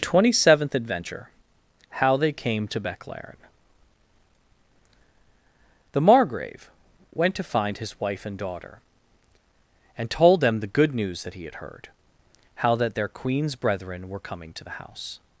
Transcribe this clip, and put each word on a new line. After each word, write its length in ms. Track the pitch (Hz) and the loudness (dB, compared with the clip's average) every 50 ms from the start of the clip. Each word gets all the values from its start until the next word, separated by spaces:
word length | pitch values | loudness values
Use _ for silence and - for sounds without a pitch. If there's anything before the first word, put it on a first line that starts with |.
Twenty 300 | - - - 180 214 247 | -4 2 4 4 4 4
Seventh 420 | 233 - - 165 156 147 151 139 - | 4 6 6 6 6 6 4 -2 -2
Adventure 560 | 131 117 113 95 87 85 - - - 117 - _ _ _ _ _ _ _ _ _ _ - _ | -4 -2 -2 -6 -6 -6 -8 -12 -12 -14 -18 _ _ _ _ _ _ _ _ _ _ -20 _
How 260 | - - 135 135 135 | -4 0 2 2 4
They 160 | 135 151 156 | 4 2 0
Came 360 | 139 - - 123 110 107 107 | -2 -2 -4 -2 -2 -2 -2
to 120 | 101 - 113 | -4 -4 -4
Bechlaren 560 | 95 90 90 _ - - - - - - - - - - _ _ _ _ _ _ _ _ _ _ _ _ _ _ _ _ _ _ _ _ _ _ _ _ _ _ _ - _ _ _ _ _ _ _ _ _ _ _ _ _ _ _ _ _ _ _ _ | -4 -6 -8 _ -14 -14 -12 -12 -14 -16 -18 -20 -20 -20 _ _ _ _ _ _ _ _ _ _ _ _ _ _ _ _ _ _ _ _ _ _ _ _ _ _ _ -20 _ _ _ _ _ _ _ _ _ _ _ _ _ _ _ _ _ _ _ _
The 100 | - 143 | -2 4
Margrave 720 | 151 190 233 269 240 135 117 90 65 50 - - - - _ _ _ _ _ _ - _ - | 6 8 8 8 6 2 -2 -8 -8 -10 -12 -16 -20 -20 _ _ _ _ _ _ -20 _ -2
went 220 | - 165 185 190 | 0 0 0 0
to 80 | - 175 | -4 -8
find 340 | - - 117 104 104 101 | 0 0 0 0 0 -2
his 220 | - 113 104 - _ | -4 -8 -10 -6 _
wife 260 | 107 101 101 92 - | -4 -4 -4 -4 -6
and 120 | 107 101 | -10 -8
daughter, 420 | 95 101 92 90 85 - - - - _ _ _ _ _ _ _ _ _ _ _ _ _ _ _ _ _ _ _ _ _ _ _ | -6 -6 -8 -8 -10 -12 -16 -20 -20 _ _ _ _ _ _ _ _ _ _ _ _ _ _ _ _ _ _ _ _ _ _ _
and 120 | - 117 113 | -8 -8 -6
told 320 | - - 160 175 190 175 | 2 6 6 6 6 6
them 200 | 139 120 110 110 | 4 2 2 0
the 60 | 104 | -4
good 280 | 101 - 143 151 156 131 | -2 2 2 2 2 2
news 300 | 117 104 95 87 - - | -4 -4 -4 -6 -8 -10
that 100 | 92 87 | -10 -12
he 100 | 92 82 | -10 -12
had 100 | 76 71 | -12 -12
heard, 340 | - 76 - 50 50 - - _ _ _ _ _ _ _ _ _ _ _ _ _ | -12 -14 -14 -14 -18 -20 -20 _ _ _ _ _ _ _ _ _ _ _ _ _
how 200 | - - 120 117 | -2 2 2 2
that 180 | 117 120 113 - | 2 0 -2 0
their 140 | 113 104 101 | -2 -4 -4
queen's 480 | _ - - 131 131 139 151 151 135 | _ -6 -4 -2 0 0 -2 -2 -4
brethren 520 | - - 113 101 92 92 92 90 90 92 92 | -2 -2 -2 -2 -2 -4 -10 -10 -10 -10 -10
were 120 | 98 98 | -10 -10
coming 320 | - - 98 87 82 80 - | -8 -10 -10 -10 -10 -14 -16
to 100 | - | -16
the 80 | - - | -14 -14
house. 480 | - - - - - - - - - - _ _ _ _ | -14 -14 -14 -16 -16 -14 -14 -14 -14 -16 _ _ _ _